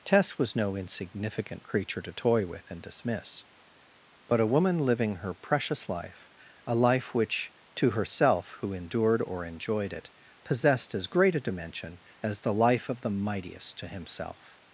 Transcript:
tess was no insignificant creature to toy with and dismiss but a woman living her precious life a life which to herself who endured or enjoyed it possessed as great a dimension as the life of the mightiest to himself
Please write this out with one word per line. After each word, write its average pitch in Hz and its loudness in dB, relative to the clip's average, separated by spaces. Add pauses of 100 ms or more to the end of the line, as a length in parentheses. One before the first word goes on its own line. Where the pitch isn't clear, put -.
tess - 4
was 123 0
no 101 2
insignificant 98 -4
creature - -2
to 87 -10
toy 117 2
with 87 -10
and 90 -10
dismiss - -6 (800)
but 117 4
a 110 4
woman 165 2
living 117 2
her 90 -6
precious - -2
life 90 -8 (340)
a 120 -2
life 123 2
which - -2 (220)
to 127 4
herself 101 2
who 101 -4
endured 110 2
or 90 -4
enjoyed 92 -4
it 82 -12 (340)
possessed 131 2
as 92 -2
great 180 4
a 151 0
dimension 87 -6 (220)
as 104 -4
the 110 0
life 113 4
of 120 -6
the 117 -2
mightiest 98 -4
to - -10
himself - -10 (120)